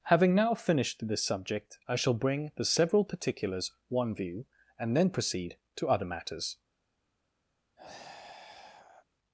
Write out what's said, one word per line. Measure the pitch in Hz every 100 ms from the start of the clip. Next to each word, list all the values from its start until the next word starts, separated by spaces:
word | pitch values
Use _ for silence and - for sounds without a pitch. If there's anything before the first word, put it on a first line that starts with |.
Having | - 165 185
now | 185 226
finished | 220 - 156 113 - 110
this | 104
subject, | - 101 92 104 _ - -
I | 123
shall | -
bring | 117 135 139 151 -
the |
several | 113 - 170 208
particulars | 202 - - - 98 92 - _ _
one | 123 120 98
view, | 92 90 139 _ _ -
and | 117 127
then | 185
proceed | 131 - 92 87 - _ -
to | 151
other | 107 92
matters. | 85 - 80 - - _ _ _ _ _ _ _ _ _ _ _ _ - - - - - - - - - - - - _ _ _